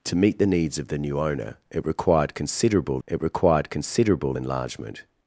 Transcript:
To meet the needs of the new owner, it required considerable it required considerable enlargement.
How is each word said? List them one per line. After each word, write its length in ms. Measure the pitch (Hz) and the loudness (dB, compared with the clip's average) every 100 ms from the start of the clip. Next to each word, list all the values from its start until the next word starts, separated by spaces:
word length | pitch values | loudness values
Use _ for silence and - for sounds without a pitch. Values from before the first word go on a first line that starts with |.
To 100 | - | -2
meet 240 | 87 104 - | 2 2 4
the 80 | 98 | 2
needs 320 | 87 80 76 | 2 0 -4
of 80 | 64 | -6
the 100 | 73 | -4
new 220 | 73 71 | -4 -2
owner, 380 | 78 71 55 57 _ | -2 -4 -8 -14 _
it 160 | - | -6
required 480 | 80 78 - 80 71 | -4 -2 4 4 2
considerable 680 | - 73 - 117 101 69 65 - | -4 -6 0 2 2 0 -6 -4
it 160 | - | -4
required 480 | 78 - 90 78 71 | -4 2 4 4 0
considerable 680 | 76 - - 110 80 69 | -6 -2 2 2 2 0
enlargement. 680 | 64 64 65 62 - 55 50 - _ | -4 -4 -4 -6 -10 -12 -14 -20 _